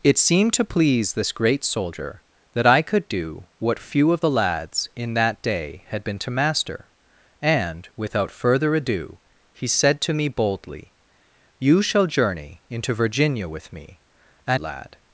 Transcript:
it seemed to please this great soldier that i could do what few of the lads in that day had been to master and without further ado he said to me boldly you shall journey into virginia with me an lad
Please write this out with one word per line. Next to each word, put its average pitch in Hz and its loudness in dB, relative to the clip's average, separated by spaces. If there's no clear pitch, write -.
it 139 6
seemed 202 4
to 233 0
please 135 2
this - -2
great 117 0
soldier 85 -6
that 117 0
i 127 8
could 196 -2
do 85 -6
what 113 0
few 147 2
of 170 0
the 160 2
lads 90 -2
in 120 -6
that 113 0
day 85 -4
had 104 -6
been 101 -4
to - -6
master 139 -4
and 92 -2
without 107 -2
further 135 2
ado 117 -4
he 123 -6
said 143 2
to 165 -2
me 151 0
boldly 98 -4
you 151 6
shall 202 2
journey 87 -2
into 117 -4
virginia 113 0
with 78 -10
me - -16
an 131 0
lad 78 -6